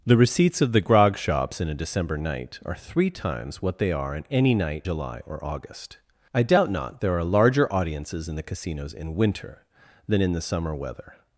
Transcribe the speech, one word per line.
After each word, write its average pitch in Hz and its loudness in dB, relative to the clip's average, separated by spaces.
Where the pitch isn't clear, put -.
The 117 6
receipts 170 4
of 131 2
the 110 4
grog 104 6
shops 71 -2
in 85 0
a 76 -2
December 80 -4
night 71 -6
are - -6
three 180 -2
times 65 -6
what 92 -2
they 98 0
are 69 -2
in 78 -8
any 131 4
night 78 -2
July 73 -6
or 76 -10
August. - -10
I 120 2
doubt 180 4
not 78 -4
there 92 0
are 85 0
larger 113 4
audiences 82 -4
in 82 -8
the 78 -6
casinos 76 -8
in 80 -10
winter - -2
than 104 2
in 92 2
the 82 -2
summer 82 -4
weather. 67 -10